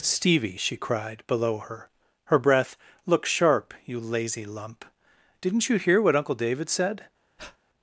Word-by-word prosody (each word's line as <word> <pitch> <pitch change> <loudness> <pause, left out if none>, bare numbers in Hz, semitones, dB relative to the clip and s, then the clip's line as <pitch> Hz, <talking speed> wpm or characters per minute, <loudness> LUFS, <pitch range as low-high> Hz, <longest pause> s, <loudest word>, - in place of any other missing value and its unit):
"Stevie," 155 - +2
she - - -2
cried 110 -1 -5
below 115 -3 -1
her 115 +1 -14 0.4
her - - +5
breath, 130 -2 +3 0.3
"look - - +1
sharp, - - +2
you 120 - -8
lazy 115 -1 -4
lump. 110 +2 -13 0.6
Didn't 225 +7 0
you 225 - +3
hear 180 +2 +4
what 200 - +4
Uncle 145 -1 0
David 125 +7 -3
said? 195 +3 -2
120 Hz, 145 wpm, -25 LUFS, 115-170 Hz, 0.6 s, her